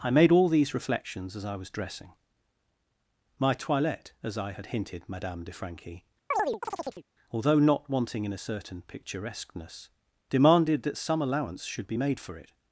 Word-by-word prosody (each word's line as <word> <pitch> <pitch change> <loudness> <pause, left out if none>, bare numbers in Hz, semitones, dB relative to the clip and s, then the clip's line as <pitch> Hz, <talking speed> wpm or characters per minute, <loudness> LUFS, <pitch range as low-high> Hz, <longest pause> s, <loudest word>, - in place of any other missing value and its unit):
I 125 - 0
made 155 +6 +8
all 180 +1 +8
these 150 -3 +4
reflections 95 +2 -4
as 105 -1 -8
I 100 -1 -5
was 95 -1 -10
dressing. - - -9 1.2
My 135 0 +3
toilette, 145 +3 -2
as 110 -1 -5
I 100 -1 -4
had 100 - -11
hinted 95 -7 -6
Madame 90 -2 -7
de - - -12
Franchi, 85 -1 -12 1.3
although 145 +6 +4
not 145 -1 +4
wanting 120 -4 -1
in 100 - -4
a 95 - -7
certain 95 -3 -8
picturesqueness, 80 -2 -10 0.4
demanded 155 +3 +6
that 150 - -3
some 160 -1 0
allowance 140 0 -2
should 100 -4 -6
be 115 - -3
made 135 +1 0
for - - -11
it. - - -19
125 Hz, 160 wpm, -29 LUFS, 100-150 Hz, 1.3 s, made